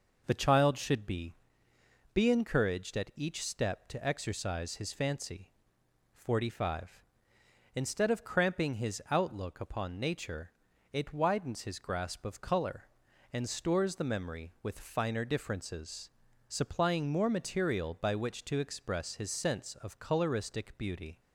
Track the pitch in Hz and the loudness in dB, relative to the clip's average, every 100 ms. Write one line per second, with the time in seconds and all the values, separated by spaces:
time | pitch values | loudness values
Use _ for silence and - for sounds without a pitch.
0 | _ _ - - - 139 143 131 - 131 | _ _ -2 2 6 8 6 4 0 0
1 | 104 90 82 - _ _ _ _ _ _ | 0 -4 -4 -12 _ _ _ _ _ _
2 | _ - 226 240 226 147 104 92 92 110 | _ 4 6 4 4 4 4 2 -2 -4
3 | 98 - 151 - - - 107 92 - - | -4 -4 -4 -4 -8 0 0 0 -8 -4
4 | 135 - - 101 101 85 85 - 104 - | -2 -2 -4 -2 -2 -2 -4 -6 -8 -2
5 | 139 143 - 90 98 _ _ _ _ _ | -2 -2 -6 -10 -14 _ _ _ _ _
6 | _ _ - 113 117 - 92 80 90 - | _ _ 0 2 2 0 -2 -2 -8 -18
7 | _ _ _ _ _ _ _ - 131 - | _ _ _ _ _ _ _ -4 -4 0
8 | 214 226 - - 180 180 151 113 117 101 | 2 2 2 4 4 4 -2 0 -2 -4
9 | - 156 185 107 90 - - 110 92 90 | 0 2 2 -2 -6 -6 -6 -4 -4 -2
10 | 135 170 - 78 82 _ _ _ _ 139 | -2 -2 -6 -8 -10 _ _ _ _ -4
11 | 143 151 165 208 160 107 - 90 - 90 | -4 2 2 2 -2 -6 -6 -8 -4 -2
12 | 90 - 107 - - 180 120 80 - _ | -2 -4 -8 -8 0 0 0 -6 -16 _
13 | _ _ - 120 120 - 165 180 190 - | _ _ -6 -4 -4 -2 2 2 2 -2
14 | 143 104 87 82 82 _ 107 - - - | -2 0 -2 -8 -10 _ -8 -8 -6 -2
15 | 113 113 120 143 - 98 - 85 78 - | 0 0 0 -2 0 -4 -4 -8 -8 -12
16 | - _ - _ _ - 143 - 175 170 | -14 _ -20 _ _ -4 -2 2 4 4
17 | 147 156 220 208 - 190 180 104 80 85 | 2 2 2 2 0 0 2 2 0 0
18 | 104 104 120 - - 143 143 - - 90 | 0 2 -2 -4 -2 -2 -2 -6 -2 -2
19 | - - 104 - 170 107 - - 101 - | -2 -6 -4 0 0 0 -6 -10 -10 -10
20 | - 160 170 117 - - - - 104 90 | 0 2 4 2 0 -6 -8 -6 -4 -4
21 | 78 78 _ | -8 -14 _